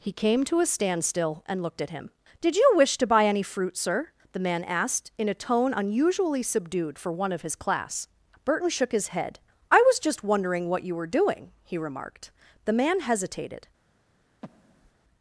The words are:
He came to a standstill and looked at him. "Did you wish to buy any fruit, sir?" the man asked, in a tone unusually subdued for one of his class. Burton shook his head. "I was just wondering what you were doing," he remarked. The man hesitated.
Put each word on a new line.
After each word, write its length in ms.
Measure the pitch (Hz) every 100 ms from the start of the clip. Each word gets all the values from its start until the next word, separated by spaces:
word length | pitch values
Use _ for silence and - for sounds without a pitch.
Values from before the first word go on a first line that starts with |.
He 100 | 214
came 320 | - 214 240
to 160 | 269 339
a 40 |
standstill 760 | 349 - 196 175 156 175 160 156
and 160 | - 190
looked 180 | 170 -
at 120 | 143
him. 180 | 151 - _ _ _
"Did 140 | 330
you 160 | 330 554
wish 240 | 359 277 -
to 100 | 233
buy 200 | 226 214
any 160 | 202
fruit, 340 | 190 - 185 -
sir?" 300 | 185 190 330 _ _
the 80 | 190
man 240 | 180 170
asked, 480 | 180 175 240 - -
in 140 | - 214
a 60 |
tone 400 | 190 - 240 262
unusually 680 | 208 202 220 330 370 349 277
subdued 560 | 233 220 170 180 156 147
for 140 | 185
one 200 | 170 190
of 120 | 175
his 120 | 160
class. 520 | - - 165 - - - _ _ _
Burton 260 | - 311 349
shook 240 | - 254
his 160 | 214 -
head. 280 | 170 - - _ _ _
"I 100 | 392
was 140 | 508 494
just 240 | 320 -
wondering 460 | 202 202 185 175 175
what 120 | 180
you 140 | 185
were 100 | 170
doing," 460 | 165 254 403 - - _
he 140 | _ 175
remarked. 540 | 156 131 - - - _ - _
The 80 | -
man 280 | 220 285 381
hesitated. 680 | 247 220 185 - 143 - - _ _ _ _ _ _ _ - _ _ _ _ _ _ _